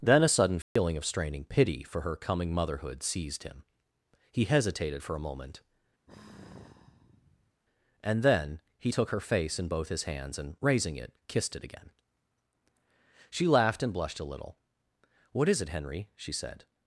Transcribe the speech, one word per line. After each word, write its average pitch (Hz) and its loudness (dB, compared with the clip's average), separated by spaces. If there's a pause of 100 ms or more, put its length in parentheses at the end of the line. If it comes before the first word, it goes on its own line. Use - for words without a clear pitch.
Then 135 8
a 160 6
sudden 92 4
feeling 85 0
of 76 -6
straining 73 -4
pity 85 2
for - -6
her 80 -2
coming 87 -2
motherhood 73 -2
seized 76 -6
him. - -14 (680)
He 117 2
hesitated 87 0
for 82 -4
a 76 -6
moment, 67 -8 (2500)
and 110 2
then 82 4 (200)
he 120 0
took 117 0
her 107 -2
face 87 0
in 87 -2
both 80 -2
his 80 -4
hands 71 -6
and, 73 -10
raising 120 0
it, 62 -10 (140)
kissed - -2
it - -10
again. - -16 (1400)
She - 0
laughed 120 6
and 120 0
blushed 85 -2
a 85 -4
little. 69 -10 (760)
"What 143 2
is 202 2
it, 82 -4
Henry?" 76 -6
she - -8
said. - -8 (220)